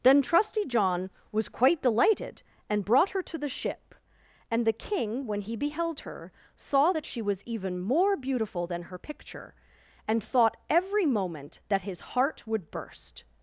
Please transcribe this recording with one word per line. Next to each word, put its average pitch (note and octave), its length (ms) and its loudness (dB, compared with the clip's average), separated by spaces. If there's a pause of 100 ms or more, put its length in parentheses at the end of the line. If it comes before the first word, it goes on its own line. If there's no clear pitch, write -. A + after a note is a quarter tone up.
Then C#4 180 8
Trusty G4+ 440 2
John F#3+ 440 0 (220)
was G#3+ 180 -2
quite D4 320 2
delighted, A3+ 640 0 (260)
and G#3 160 0
brought C4+ 260 4
her F#4+ 100 -2
to - 160 -8
the C4+ 120 -4
ship; - 460 -8 (540)
and A#3 160 0
the A3 80 2
King, B3 540 -4
when G#3 140 -2
he G#3 140 -6
beheld D4 460 -4
her, D#3 300 -12 (240)
saw C#4+ 380 2
that D#4+ 160 -2
she - 160 -6
was G3 240 -2
even F#3 340 -4
more D#4+ 380 2
beautiful A#3 500 -4
than F3 160 -4
her F3 160 -10
picture, - 580 -12 (540)
and A3+ 140 2
thought A#3 340 4 (140)
every F#4+ 360 2
moment F3+ 640 -2
that G3 140 0
his F3+ 180 -6
heart - 460 -2
would G#3+ 240 -4
burst. - 540 -10 (180)